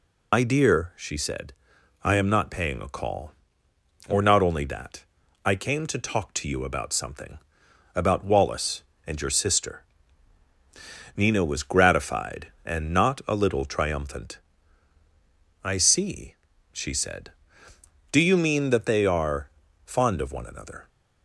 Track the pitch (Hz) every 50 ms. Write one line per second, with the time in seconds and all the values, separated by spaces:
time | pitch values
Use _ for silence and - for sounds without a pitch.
0 | _ _ _ _ _ _ 107 117 127 113 131 143 139 113 85 78 85 87 _ -
1 | - - 73 73 - - - - - 85 - _ _ _ _ _ _ _ _ _
2 | - 92 101 101 98 98 107 104 - - - 92 87 76 67 55 52 - - -
3 | - 55 50 50 - - _ _ _ _ _ _ _ _ _ _ _ _ _ _
4 | - - 92 101 101 104 104 101 95 87 82 76 71 67 62 53 60 - - -
5 | - _ _ _ _ _ _ _ _ 104 101 98 - 127 143 151 160 147 - 131
6 | - - - 113 95 - _ - - 73 67 64 65 67 67 65 55 - - -
7 | - - 67 - - - - - _ _ _ _ _ _ _ _ _ _ _ 92
8 | 85 95 90 - - 95 104 101 92 60 60 - - - - - _ _ _ _
9 | _ - 78 71 71 67 - - - 98 - - - - - - _ _ _ _
10 | _ _ _ _ _ _ _ _ _ _ _ _ _ _ _ - - - - -
11 | - - _ - 101 107 110 98 87 76 71 69 - - - 95 92 90 82 73
12 | - - - - 50 - - - - - _ _ _ - 82 80 78 80 85 92
13 | 104 127 131 - - - 107 104 101 95 - 69 69 69 - - 78 76 76 69
14 | 71 69 - 62 55 - - - _ _ _ _ _ _ _ _ _ _ _ _
15 | _ _ _ _ _ _ _ _ _ _ _ _ - 95 98 95 - - - -
16 | 196 196 135 - 60 - _ _ _ _ _ _ _ _ _ - - - 67 -
17 | - - 50 50 50 - _ _ _ _ _ - - - - _ - _ _ _
18 | _ _ - 147 170 180 190 175 165 156 147 143 143 135 123 113 - - 113 107
19 | 101 95 87 82 78 76 73 71 76 _ _ _ _ _ _ _ _ - - 123
20 | 127 120 101 73 65 64 - 62 58 - - 52 52 - - - - _ _ _
21 | _ _ _ _